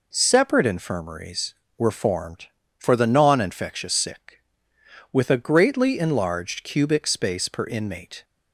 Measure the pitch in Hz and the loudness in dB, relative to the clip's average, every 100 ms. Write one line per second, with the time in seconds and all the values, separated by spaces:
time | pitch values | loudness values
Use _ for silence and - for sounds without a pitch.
0 | _ - - 254 277 277 123 90 - 90 | _ -2 2 4 4 2 2 -2 -6 -8
1 | 82 80 90 87 - _ _ _ 113 - | -8 -14 -10 -10 -10 _ _ _ -2 0
2 | 117 90 82 82 - _ _ _ - 120 | -2 -2 -6 -14 -20 _ _ _ 0 4
3 | 117 131 147 139 92 - 82 - 90 - | 4 6 6 4 0 -4 -10 -8 -4 -4
4 | - - - _ _ _ _ _ _ - | -4 -10 -20 _ _ _ _ _ _ -20
5 | _ 135 123 131 - 156 226 269 262 262 | _ -2 2 0 4 4 4 2 -2 0
6 | 160 131 92 87 90 - - 147 147 151 | 0 0 0 -4 -6 -12 -6 -2 0 0
7 | - - 104 90 - - - 110 104 87 | -2 -4 -4 -4 -6 -6 -6 -6 -6 -8
8 | 90 - _ _ _ | -14 -20 _ _ _